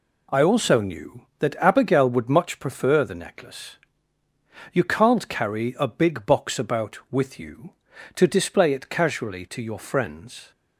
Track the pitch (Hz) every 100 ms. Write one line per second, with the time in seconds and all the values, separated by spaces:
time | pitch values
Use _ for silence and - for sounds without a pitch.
0 | _ _ _ 135 160 233 - 131 101 80
1 | 78 - _ _ 147 - 175 262 220 160
2 | 131 123 117 151 - - 135 - 131 151
3 | 107 87 80 - - - - - _ _
4 | _ _ _ _ _ - - 175 170 -
5 | 220 233 - - 107 107 117 - 139 -
6 | 165 139 104 131 - - 107 117 107 -
7 | _ 127 135 - 78 78 147 _ _ -
8 | - - 185 196 - - 165 135 - -
9 | 165 - 113 92 92 - 113 104 - 139
10 | 98 76 110 - - _ _